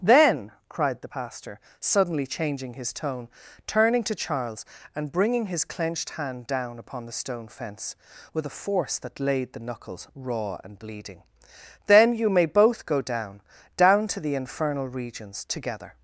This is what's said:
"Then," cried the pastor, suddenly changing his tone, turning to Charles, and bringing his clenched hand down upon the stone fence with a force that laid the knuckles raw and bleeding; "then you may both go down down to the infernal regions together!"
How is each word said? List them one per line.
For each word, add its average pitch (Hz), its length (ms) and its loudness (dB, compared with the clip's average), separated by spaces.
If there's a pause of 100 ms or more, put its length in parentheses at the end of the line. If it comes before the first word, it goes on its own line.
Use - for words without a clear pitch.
"Then," 190 480 6 (160)
cried 139 360 -2
the 135 100 -14
pastor, 117 480 -10 (220)
suddenly 170 440 0
changing 131 500 -4
his 127 180 -8
tone, 127 340 -6 (400)
turning 226 380 2
to 214 100 -2
Charles, 123 500 -4 (300)
and 151 160 -4
bringing 220 360 2
his 180 180 -4
clenched 165 460 -4
hand 127 360 -6
down 123 320 -4
upon 120 260 -10
the 117 140 -10
stone 117 300 -6
fence - 480 -10 (340)
with 156 140 -4
a - 140 -10
force 196 400 -2
that - 200 -10
laid 135 340 0
the 117 120 -10
knuckles 113 500 -10
raw 117 480 -6
and 101 140 -14
bleeding; 104 460 -12 (640)
"then 226 260 10
you 220 160 2
may 185 160 6
both 214 400 6
go 143 160 2
down 110 400 -6 (340)
down 202 340 6
to 196 120 -6
the 151 140 -2
infernal 143 520 -2
regions 120 600 -8
together!" 110 460 -8 (100)